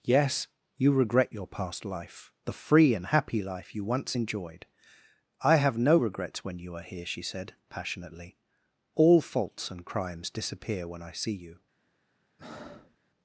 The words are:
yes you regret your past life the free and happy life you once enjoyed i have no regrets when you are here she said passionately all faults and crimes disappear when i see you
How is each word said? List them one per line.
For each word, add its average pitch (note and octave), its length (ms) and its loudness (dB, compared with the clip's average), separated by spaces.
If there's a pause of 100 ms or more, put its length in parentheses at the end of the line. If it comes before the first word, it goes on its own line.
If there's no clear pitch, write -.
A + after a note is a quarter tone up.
yes C3 440 2 (300)
you C#3 160 4
regret B2+ 380 2
your G2+ 160 -8
past - 380 -6
life F2+ 480 -10 (120)
the - 80 -6
free D3+ 420 6
and F2 120 -6
happy A#2 360 0
life F#2+ 320 -10
you G#2 80 -6
once B2 340 -4
enjoyed G2 500 -6 (760)
i D3+ 160 4
have C#3 200 2
no C#3 200 4
regrets F#2+ 500 -2
when F2+ 140 -6
you F2 160 -10
are E2+ 100 -10
here F2 220 -10
she - 160 -10
said F#2+ 320 -10 (160)
passionately F2 640 -10 (560)
all E3 300 8
faults - 480 -4
and F2 160 -10
crimes F2+ 420 -4
disappear G2+ 580 -6
when E2+ 140 -10
i E2+ 120 -12
see - 220 -4
you F2 260 -14 (1600)